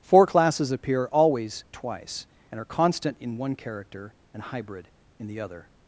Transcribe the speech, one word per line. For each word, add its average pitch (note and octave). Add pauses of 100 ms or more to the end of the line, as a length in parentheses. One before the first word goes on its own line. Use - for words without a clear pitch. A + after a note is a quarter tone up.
Four F#3
classes D#3+
appear C3
always C3+
twice, - (240)
and A2
are A2+
constant D#3+
in A#2+
one C3
character G#2 (180)
and G#2+
hybrid G#2 (300)
in G#2+
the G#2+
other. F2+ (180)